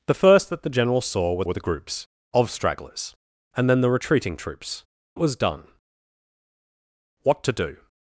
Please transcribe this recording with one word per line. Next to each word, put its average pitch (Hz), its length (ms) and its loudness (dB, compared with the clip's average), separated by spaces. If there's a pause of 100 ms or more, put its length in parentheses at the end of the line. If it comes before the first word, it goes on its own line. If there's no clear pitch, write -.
The 156 80 2
first 196 340 6
that 165 140 -8
the 127 60 -4
general 123 320 2
saw 90 320 -2
were 90 120 -2
were 90 120 -2
the 98 60 -6
groups - 460 -6 (280)
Of 123 160 2
stragglers, - 640 -6 (420)
and 127 140 2
then 127 100 4
the 123 100 2
retreating 123 460 0
troops; - 480 -12 (340)
Was 147 200 0
done? 85 260 -2 (1600)
what 143 220 2
to 127 80 0
do? 80 300 -6 (200)